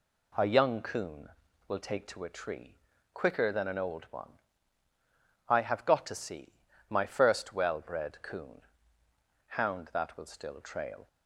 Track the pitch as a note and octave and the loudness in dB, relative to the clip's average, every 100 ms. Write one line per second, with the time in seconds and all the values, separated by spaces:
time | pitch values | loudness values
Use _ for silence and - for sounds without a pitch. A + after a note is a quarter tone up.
0 | _ _ _ - G#2 B2 C3+ A2+ - A#2+ | _ _ _ 0 6 6 6 0 -4 -4
1 | F2+ D2+ - - _ _ _ G2 - G2+ | -4 -10 -16 -20 _ _ _ -6 -4 -6
2 | - - F2 - - C#2+ B1 - _ _ | -6 -10 -10 -10 -8 -10 -12 -20 _ _
3 | _ - F3+ - A2 G#2 F#2+ F#2+ F#2 D#2+ | _ 0 0 2 2 2 -2 -2 -4 -6
4 | - A#1+ - - _ _ _ _ _ _ | -10 -14 -14 -20 _ _ _ _ _ _
5 | _ _ _ _ - A#2 A2+ A#2 - D#3 | _ _ _ _ 2 2 4 -2 4 2
6 | - - - D#2+ B1+ _ _ _ _ G#2 | 2 -10 -8 -12 -14 _ _ _ _ 0
7 | G2+ - B2+ G#2+ - G2 F2 D#2 - E2+ | 0 6 6 6 -2 0 0 0 -4 -6
8 | D2 - - G2 C#2 G1+ _ _ _ _ | -6 -8 -10 -10 -10 -18 _ _ _ _
9 | _ _ _ _ _ - A2 F#2 D#2+ F2 | _ _ _ _ _ -2 0 -2 -4 -4
10 | D#2+ - D#2+ - D#2 C2+ - - C#2+ G1+ | -4 -8 -14 -10 -10 -10 -10 -8 -8 -10
11 | G1+ _ | -18 _